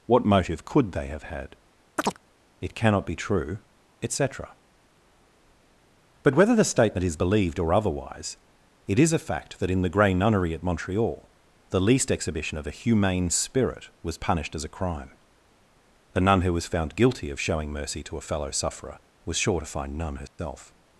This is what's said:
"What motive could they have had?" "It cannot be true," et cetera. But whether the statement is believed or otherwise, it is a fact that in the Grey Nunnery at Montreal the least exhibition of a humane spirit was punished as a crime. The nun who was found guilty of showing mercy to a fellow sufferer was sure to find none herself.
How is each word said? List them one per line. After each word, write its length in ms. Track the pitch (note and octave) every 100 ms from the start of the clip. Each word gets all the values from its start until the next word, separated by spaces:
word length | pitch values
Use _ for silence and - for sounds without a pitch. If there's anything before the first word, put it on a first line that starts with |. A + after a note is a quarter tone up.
"What 200 | - A#2+
motive 400 | G#2 G2 F2 E2
could 280 | - D#3 A2
they 120 | D#2+
have 240 | C#2 D2 -
had?" 260 | D2 C#2 - _ _ _ - - - _ _ _ _
"It 120 | F#2
cannot 320 | - A2+ G2 -
be 80 |
true," 460 | E2 - G2+ C#2 G#2+ _ _ _ _
et 100 | A2
cetera. 440 | - C3+ - - - _ _ _ _ _ _ _ _ _ _ _ _ _ _ _ _
But 140 | D3 C3
whether 180 | G#3
the 80 | A#3
statement 400 | F3+ - A2 -
is 140 | F2+ D#2+
believed 420 | F2+ G#2+ F2+ D#2
or 160 | E2
otherwise, 640 | F#2+ G#2 C#2+ C2+ D2 D2 - _ _ _ _ -
it 140 | G2
is 120 | E3
a 80 | D#3
fact 380 | - D2+ - -
that 140 | F#2
in 100 | F#2
the 80 | F#2
Grey 240 | F#2+ G2+
Nunnery 400 | F2+ G#2+ G#2 F2
at 80 | D#2
Montreal 680 | F2+ E2 - F#2+ G#2+ C#2 _ _ _ _ _
the 120 | G2
least 300 | G2 C3 -
exhibition 440 | F2+ - D#2 - D#2
of 120 | D2
a 100 | -
humane 540 | A#2 A2 G2 F#2 F2+
spirit 580 | - - C3 G2+ - - _
was 120 | E2 -
punished 380 | - E2+ -
as 100 | D#2+
a 120 | - -
crime. 420 | F#2 D#2 C2 _ _ _ _ _ _ _ _ _ _
The 100 | G2
nun 200 | F#2 F#2+
who 120 | F2+
was 140 | E2+ -
found 280 | E2+ D#2 -
guilty 360 | B2 - D2
of 80 | C#2
showing 320 | - E2 D2+
mercy 320 | D2 C#2+ D#2+
to 140 | - D#2
a 100 | -
fellow 240 | D#2+ C#2+
sufferer 480 | - D#2+ - C2+ C#2+ _ _ -
was 120 | -
sure 220 | - F2
to 60 | C#2+
find 320 | D2+ C#2 D2
none 200 | E2 C#2
herself. 580 | C#2 - D#2+ B1+ - _ _